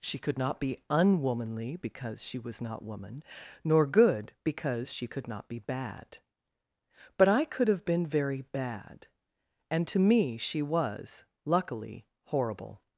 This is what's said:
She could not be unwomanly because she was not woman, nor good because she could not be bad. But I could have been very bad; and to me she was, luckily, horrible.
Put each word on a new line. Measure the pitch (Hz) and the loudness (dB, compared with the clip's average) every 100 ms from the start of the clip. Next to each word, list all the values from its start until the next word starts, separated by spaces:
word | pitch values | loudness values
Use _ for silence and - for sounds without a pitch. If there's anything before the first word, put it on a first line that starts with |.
She | - 143 | -8 -4
could | - 135 | -4 -2
not | 131 - | -2 -2
be | 135 - _ | -4 -4 _
unwomanly | 151 190 185 135 120 113 113 113 | 4 6 4 2 -2 -4 -4 -6
because | 170 113 - 120 107 | -6 -8 -8 -8 -8
she | - 123 | -8 -8
was | 120 110 | -8 -8
not | 117 113 | -8 -6
woman, | 104 101 98 127 - - - - | -8 -10 -10 -14 -14 -20 -20 -8
nor | 160 160 | 4 6
good | 143 185 226 113 107 _ | 6 6 6 4 -6 _
because | - 147 151 120 123 | -4 -2 -2 -2 -4
she | - 120 | -6 -6
could | 139 127 | -6 -6
not | 110 - | -10 -8
be | 117 | -10
bad. | - 127 123 - - - _ _ _ _ _ _ _ _ - - | -6 -6 -6 -10 -16 -20 _ _ _ _ _ _ _ _ -20 4
But | 190 | 6
I | 214 | 6
could | - - 226 | 0 0 2
have | 190 | 2
been | - 170 165 | 0 0 2
very | 151 143 135 | 0 0 -4
bad; | 131 139 127 107 - - - _ _ _ _ _ _ | -6 -4 -4 -6 -10 -20 -20 _ _ _ _ _ _
and | 165 170 | -2 2
to | 196 | 4
me | 190 233 147 117 | 6 6 4 -2
she | - 156 | -4 -2
was, | 147 165 127 101 - - _ _ | 0 0 0 -4 -12 -16 _ _
luckily, | - 175 185 113 110 107 _ _ _ | 0 0 0 -8 -8 -12 _ _ _
horrible. | 139 117 104 107 107 _ | -2 0 -4 -10 -14 _